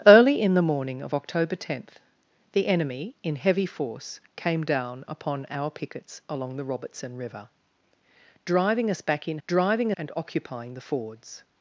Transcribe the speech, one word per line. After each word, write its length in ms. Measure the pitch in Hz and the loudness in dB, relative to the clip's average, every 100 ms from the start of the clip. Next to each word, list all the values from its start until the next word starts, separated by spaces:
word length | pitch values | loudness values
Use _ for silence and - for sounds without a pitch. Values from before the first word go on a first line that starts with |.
| 208 | 12
Early 340 | 214 247 285 | 12 10 4
in 140 | 202 | 2
the 80 | 185 | 4
morning 400 | 165 143 131 131 | 4 0 -2 -8
of 100 | 143 | -4
October 420 | 143 - 170 165 | -4 -2 -2 -2
tenth 440 | - - 131 - - _ _ _ _ _ | -4 -6 -8 -8 -20 _ _ _ _ _
the 120 | 196 | -2
enemy, 480 | 202 175 147 127 196 - | 2 0 0 -6 -10 -8
in 140 | 170 | -6
heavy 320 | 143 170 185 190 | 0 0 0 -2
force, 520 | - 131 117 - - _ | -4 -6 -6 -14 -18 _
came 280 | - 175 165 | -6 -2 -2
down 400 | 156 139 123 123 - | 0 -2 -4 -10 -12
upon 380 | 156 156 139 139 | -8 -6 -6 -6
our 180 | 143 147 | -6 -6
pickets 520 | - 143 - - - - | -8 -12 -12 -16 -20 -10
along 280 | 143 131 | -8 -8
the 80 | 131 | -8
Robertson 540 | 135 127 131 - 127 123 | -8 -8 -8 -12 -12 -10
River, 320 | 120 107 104 _ _ _ _ _ _ _ _ _ | -10 -12 -18 _ _ _ _ _ _ _ _ _
driving 460 | - 180 190 226 226 | -2 0 2 0 0
us 120 | 180 | -2
back 260 | - 147 - | -2 -2 -4
in 100 | 156 | -8
driving 460 | - 175 185 226 226 208 | -2 0 2 0 -2 -4
and 120 | 147 | -6
occupying 600 | - 160 160 - 123 120 | -8 -6 -8 -6 -12 -10
the 60 | 123 | -14
fords. 600 | - 139 110 113 - - _ _ | -6 -6 -6 -14 -20 -20 _ _